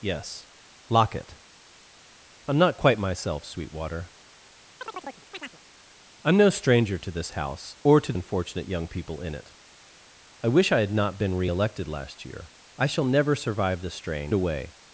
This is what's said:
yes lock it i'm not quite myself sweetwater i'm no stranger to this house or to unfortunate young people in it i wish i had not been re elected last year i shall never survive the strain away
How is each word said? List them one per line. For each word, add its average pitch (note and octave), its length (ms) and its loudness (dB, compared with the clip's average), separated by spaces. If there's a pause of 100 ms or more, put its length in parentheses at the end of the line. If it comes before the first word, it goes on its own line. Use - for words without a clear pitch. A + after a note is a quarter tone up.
yes F2+ 460 -6 (420)
lock A2+ 260 4
it - 200 -12 (1120)
i'm C#3+ 100 0
not E3+ 220 4
quite B2+ 180 6
myself F#2 480 -4
sweetwater D#2+ 680 -8 (2000)
i'm E3 140 4
no G#3 120 8
stranger A#2 500 4
to F#2 120 -8
this E2 200 -6
house - 500 -8
or D3 180 8
to C#3+ 140 -4
unfortunate F2+ 560 -4
young E2+ 200 -4
people D#2+ 340 -10
in D#2 140 -6
it - 180 -16 (880)
i A#2 60 0
wish E3 240 4
i C3+ 80 4
had G2+ 120 0
not G2+ 280 0
been F#2+ 160 0
re F#2 120 0
elected F#2 400 -2
last D2 380 -10
year - 280 -14 (260)
i B2+ 80 2
shall C#3+ 180 -2
never C#3 320 2
survive F#2+ 460 -2
the F2+ 80 -6
strain D2+ 440 -4
away E2+ 420 -2 (180)